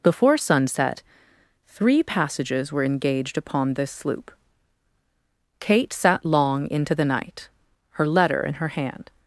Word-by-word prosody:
Before 245 - +5
sunset 135 - +1 0.6
three 255 +9 +3
passages 145 - -3
were 140 -1 -1
engaged 135 0 -2
upon 135 -3 -2
this 140 +1 -4
sloop. - - -7 1.3
Kate 225 +5 +2
sat 180 -1 +3
long 145 -3 +1
into 150 +1 -1
the 155 -2 0
night, 130 -2 -4 0.4
her 155 - -1
letter 170 -2 +3
in 145 - -4
her 160 +1 -4
hand. 135 -3 -7
150 Hz, 130 wpm, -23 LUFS, 135-175 Hz, 1.3 s, Before